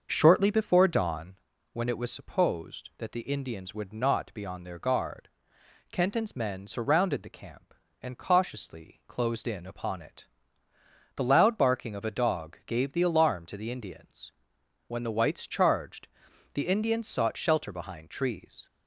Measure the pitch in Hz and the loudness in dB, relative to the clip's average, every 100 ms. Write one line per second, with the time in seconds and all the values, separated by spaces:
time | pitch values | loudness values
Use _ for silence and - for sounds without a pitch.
0 | _ - 156 185 202 185 - 180 185 127 | _ 6 8 8 4 0 4 4 6 4
1 | 87 78 82 95 _ _ _ 117 120 107 | 0 -2 -8 -16 _ _ _ -4 -2 -2
2 | 120 - - - 165 85 92 - - _ | -4 -6 -4 2 2 0 -8 -14 -18 _
3 | 113 120 120 139 135 104 92 107 98 107 | -8 -8 -4 -4 -4 -6 -8 -8 -8 -2
4 | 131 110 - - 98 90 87 87 131 123 | 0 0 -2 -8 -8 -8 -10 -6 -2 0
5 | 80 - _ _ _ _ _ _ _ - | -2 -8 _ _ _ _ _ _ _ -2
6 | 185 226 226 - 107 95 98 - 117 160 | 0 0 -4 -4 -4 -4 -6 -4 2 2
7 | 190 131 98 - 95 76 _ _ _ _ | 2 -2 -6 -16 -18 -18 _ _ _ _
8 | 131 127 - 180 180 - - 82 82 - | -12 -10 2 2 2 -6 -8 -10 -16 -20
9 | - - 120 113 120 95 90 - 110 92 | -10 -2 0 0 -4 -6 -10 -6 -6 -6
10 | 73 - - _ _ _ _ _ _ _ | -10 -20 -20 _ _ _ _ _ _ _
11 | _ - 123 139 208 220 131 127 120 101 | _ -4 4 6 6 4 2 2 -2 -4
12 | 110 104 120 90 80 - - 117 139 175 | -4 0 0 0 -6 -16 -4 -2 0 0
13 | 175 160 156 92 85 98 110 127 104 - | 2 4 4 2 -6 -8 -6 -6 -8 -12
14 | - - - _ _ _ _ _ _ 120 | -18 -20 -20 _ _ _ _ _ _ -4
15 | 120 107 117 - - - 175 98 76 - | 0 2 2 0 -8 2 4 4 -2 -14
16 | - _ - _ _ - 160 196 220 226 | -20 _ -20 _ _ -4 0 0 0 -2
17 | 226 - 113 - - 156 - 87 87 85 | 0 2 2 0 0 0 -2 -8 -8 -10
18 | 80 - 131 95 - - - _ | -12 -4 -2 -2 -10 -20 -20 _